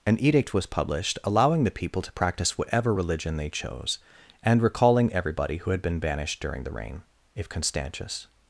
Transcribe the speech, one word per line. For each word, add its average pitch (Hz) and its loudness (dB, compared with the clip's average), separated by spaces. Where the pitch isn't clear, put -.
An 107 4
edict 143 2
was 95 0
published - -4
allowing 135 4
the 101 0
people 90 -4
to - -12
practice - -2
whatever 120 0
religion 82 -2
they 76 -4
chose - -8
and 113 6
recalling 120 6
everybody 78 -2
who - -2
had 95 0
been 85 -2
banished 76 -4
during 65 -6
the 69 -6
reign 58 -8
if - -8
Constantius. - -6